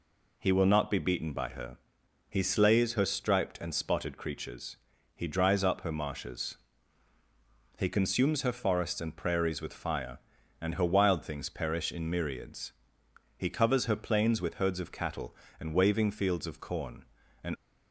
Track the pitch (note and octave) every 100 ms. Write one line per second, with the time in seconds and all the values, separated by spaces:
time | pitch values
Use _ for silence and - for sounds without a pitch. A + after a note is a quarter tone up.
0 | _ _ _ _ G2 F#2+ F#2+ G#2 - G2
1 | D#2+ F2 D#2+ C#2 A#1+ B1+ B1 B1+ _ _
2 | _ _ _ G2 F2+ - G#2 A2+ A#2 -
3 | F#2+ - - F#2+ - - E2+ - - E2+
4 | D2+ C#2 D#2 C#2+ - A#1+ - - _ _
5 | _ _ E2+ F2 F#2 G2 F#2+ - E2+ D#2
6 | D2 C#2 B1 B1 - - _ _ _ _
7 | _ _ _ _ _ _ _ - F#2 G#2
8 | F#2+ - C#3 D3+ B2+ A#2 G2 F2+ E2+ -
9 | E2 - F2+ E2+ E2+ D#2 D#2 - E2+ D2+
10 | B1 B1 _ _ _ _ E2 D#2 F2 F#2+
11 | G#2 F2+ C#2+ D2 D2 - D#2+ E2 - E2+
12 | E2 F2 D2+ B1+ A#1+ - - _ _ _
13 | _ - _ _ F2+ - A2+ C3 A#2 G#2+
14 | - G#2+ A2 A2+ F2 - G2 F2+ E2+ -
15 | E2 - B1 - - - D#2 D#2+ G2 G#2
16 | G#2+ G2+ F#2+ F2 E2+ D2+ - F2 C2+ B1
17 | - _ _ _ F2 E2+ _ _ _